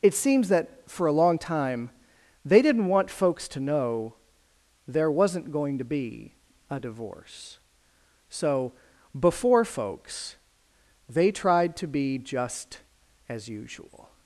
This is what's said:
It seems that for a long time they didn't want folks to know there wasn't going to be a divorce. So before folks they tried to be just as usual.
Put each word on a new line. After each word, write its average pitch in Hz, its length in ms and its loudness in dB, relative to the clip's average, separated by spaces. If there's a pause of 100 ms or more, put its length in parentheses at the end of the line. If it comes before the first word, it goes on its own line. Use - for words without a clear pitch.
It 196 120 8
seems 269 360 2
that - 400 0
for 175 180 -2
a 151 40 2
long 165 260 4
time 131 540 -4 (520)
they 185 180 8
didn't 240 260 2
want 190 220 2
folks - 400 0
to - 100 -10
know 123 560 -2 (720)
there 156 240 0
wasn't 180 400 0
going 143 260 -2
to 127 80 -4
be 120 500 -8 (340)
a 143 100 -8
divorce. - 800 -14 (680)
So 135 440 -2 (440)
before 226 480 4
folks - 720 -10 (720)
they 170 240 2
tried 175 460 2
to 180 100 -8
be 139 300 -2
just 127 600 -8 (480)
as 113 220 -10
usual. - 600 -16 (140)